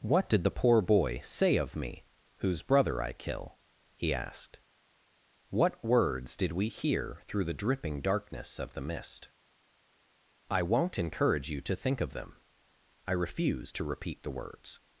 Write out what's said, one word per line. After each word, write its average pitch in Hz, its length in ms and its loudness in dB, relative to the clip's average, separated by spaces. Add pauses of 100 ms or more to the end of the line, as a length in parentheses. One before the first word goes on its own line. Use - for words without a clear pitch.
"What 139 260 2
did 95 160 4
the 92 80 2
poor 117 300 6
boy 90 380 4
say - 360 4
of 73 200 0
me, 65 300 -6 (320)
whose 90 260 0
brother 90 380 2
I 58 120 -4
kill?" - 440 -8 (380)
he 78 180 0
asked. - 460 -6 (920)
"What 131 340 0
words 80 520 2
did 87 160 0
we 95 160 0
hear 78 580 -2
through 98 200 -2
the 80 80 -2
dripping 78 480 -2
darkness 95 580 -4
of 67 140 -6
the - 80 -6
mist?" - 480 -2 (1200)
"I 92 140 2
won't 120 360 0
encourage 82 500 0
you 71 120 -4
to 92 140 -2
think 131 260 -2
of 69 100 -2
them. 52 300 -12 (680)
I 92 60 -2
refuse 90 580 -2
to - 140 -4
repeat 73 380 -6
the 71 80 -4
words." - 500 -8 (180)